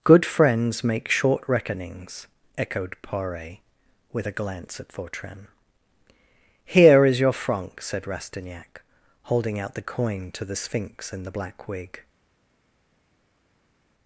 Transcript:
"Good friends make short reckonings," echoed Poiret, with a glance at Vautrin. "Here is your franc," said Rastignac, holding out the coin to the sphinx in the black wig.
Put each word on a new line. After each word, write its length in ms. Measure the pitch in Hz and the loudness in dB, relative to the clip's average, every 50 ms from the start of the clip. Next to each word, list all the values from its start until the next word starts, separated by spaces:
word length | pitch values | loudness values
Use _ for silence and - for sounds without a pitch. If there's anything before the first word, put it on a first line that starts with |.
| _ | _
"Good 220 | - 160 175 170 | 10 8 8 8
friends 580 | - - - 156 135 117 113 117 120 113 - - | 2 2 4 4 4 4 2 0 0 -2 -2 -2
make 260 | 117 110 117 - - | -2 -2 -2 -4 -4
short 380 | - - - 131 135 - - | -2 0 2 0 0 0 0
reckonings," 760 | - 127 117 - - 104 95 90 87 87 90 92 - - - - _ _ _ _ _ _ | -2 -2 -2 -2 -4 -8 -8 -8 -12 -12 -16 -16 -16 -16 -18 -20 _ _ _ _ _ _
echoed 380 | - - - - 104 92 92 - _ - | -8 -8 -6 -4 -6 -6 -6 -10 _ -12
Poiret, 560 | - - 98 95 92 87 82 80 80 87 - _ _ _ _ _ _ _ _ _ _ | -8 -6 -6 -6 -6 -8 -8 -12 -14 -16 -18 _ _ _ _ _ _ _ _ _ _
with 160 | - 117 104 | -8 -6 -6
a 60 | 107 | -6
glance 480 | 101 - 107 98 95 87 - - - - | -6 -6 -6 -6 -6 -8 -12 -14 -14 -16
at 140 | - - | -16 -12
Vautrin. 560 | - - 90 82 - - - 95 92 95 101 - _ _ _ _ _ _ _ _ _ _ _ _ _ _ _ _ _ _ _ _ _ _ _ | -12 -12 -10 -10 -12 -14 -14 -14 -14 -16 -18 -20 _ _ _ _ _ _ _ _ _ _ _ _ _ _ _ _ _ _ _ _ _ _ _
"Here 400 | - - 180 175 160 139 139 139 | 2 6 10 10 12 12 10 8
is 140 | 135 127 120 | 6 4 4
your 140 | 131 131 | 2 0
franc," 480 | 123 - - - 113 98 90 - - - | 0 0 -4 -4 -4 -4 -4 -10 -14 -14
said 260 | - - - 98 - | -10 -8 -8 -8 -6
Rastignac, 760 | 98 95 85 - - - 98 90 90 87 87 - _ _ - _ _ _ _ _ _ _ _ | -8 -8 -8 -10 -12 -12 -12 -12 -12 -14 -16 -18 _ _ -20 _ _ _ _ _ _ _ _
holding 360 | _ - 123 120 110 113 104 104 | _ -2 -2 0 0 -2 -4 -4
out 160 | 98 - - | -6 -8 -8
the 80 | - | -10
coin 480 | 101 - - - 123 113 104 95 92 90 | -12 -8 -4 -4 -4 -2 -4 -6 -8 -12
to 120 | - - 107 | -10 -10 -8
the 100 | 95 98 | -8 -8
sphinx 580 | - - - - 117 101 - - - - - | -10 -8 -6 -6 -6 -6 -6 -12 -16 -14 -12
in 120 | - 98 92 | -12 -10 -10
the 80 | 95 | -8
black 360 | 95 104 95 92 - - - | -8 -8 -8 -8 -12 -16 -12
wig. 360 | - 101 92 90 90 - - - _ _ _ _ _ _ _ _ _ _ _ _ _ _ _ _ _ _ _ _ _ _ _ _ _ _ _ _ _ _ _ _ _ _ _ _ _ _ _ _ | -10 -10 -10 -10 -14 -18 -20 -20 _ _ _ _ _ _ _ _ _ _ _ _ _ _ _ _ _ _ _ _ _ _ _ _ _ _ _ _ _ _ _ _ _ _ _ _ _ _ _ _